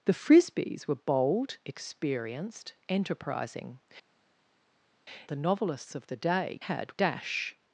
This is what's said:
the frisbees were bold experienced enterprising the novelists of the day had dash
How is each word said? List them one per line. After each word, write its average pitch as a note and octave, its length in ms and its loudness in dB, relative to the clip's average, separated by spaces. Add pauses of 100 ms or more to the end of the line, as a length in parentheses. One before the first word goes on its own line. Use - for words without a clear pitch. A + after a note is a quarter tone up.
the G3 80 6
frisbees - 720 4
were C3 160 -2
bold D3+ 600 2
experienced C3+ 1080 -6 (160)
enterprising C#3+ 880 -2 (1500)
the C#3+ 140 -4
novelists F3+ 520 0
of C3+ 140 -8
the B2 100 -8
day F3 420 0
had C3 380 -4
dash - 580 -2 (180)